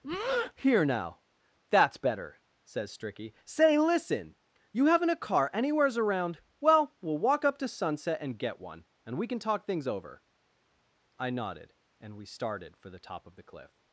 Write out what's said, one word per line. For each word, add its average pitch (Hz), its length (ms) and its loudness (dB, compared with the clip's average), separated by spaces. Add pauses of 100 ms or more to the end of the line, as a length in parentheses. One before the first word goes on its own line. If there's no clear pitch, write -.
(540)
"Here 233 300 4
now! 107 360 -2 (480)
That's 175 280 4
better!" 98 420 -2 (260)
says 107 300 -8
Stricky. 107 380 -10 (120)
"Say 302 320 4
listen! 302 580 0 (360)
You 262 160 2
haven't 339 220 4
a 339 60 0
car 143 380 2
anywheres 277 440 0
around? 185 440 -2 (200)
Well, 311 400 4
we'll 156 160 -2
walk 247 260 2
up 277 160 0
to 269 80 -4
Sunset 160 540 -4
and 131 160 -6
get 110 220 -4
one. 82 260 -14 (200)
And 120 120 -8
we 214 100 -4
can 240 120 -4
talk 208 260 -4
things 165 220 -4
over." 90 360 -8 (920)
I 127 140 -4
nodded, 104 420 -8 (260)
and 107 160 -16
we 104 100 -14
started 98 520 -8
for - 120 -20
the 90 100 -16
top - 260 -16
of 87 100 -20
the 92 80 -20
cliff. - 380 -20 (120)